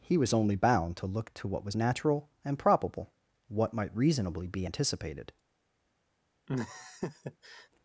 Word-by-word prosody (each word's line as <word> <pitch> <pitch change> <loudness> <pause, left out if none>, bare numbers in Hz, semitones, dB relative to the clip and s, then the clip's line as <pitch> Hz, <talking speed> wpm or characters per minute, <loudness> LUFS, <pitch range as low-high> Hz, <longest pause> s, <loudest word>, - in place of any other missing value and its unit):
He 175 - +2
was 160 - +3
only 105 -3 +4
bound 95 -5 +3
to - - -6
look 110 +4 -5
to - - -7
what 95 +1 -4
was 100 +1 -5
natural 145 +6 +1 0.2
and 140 0 -2
probable, 130 - +3 0.4
what 110 +1 0
might 105 -3 -4
reasonably 110 - +2
be 90 +1 -5
anticipated. 140 +9 -3
110 Hz, 130 wpm, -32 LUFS, 95-130 Hz, 0.4 s, only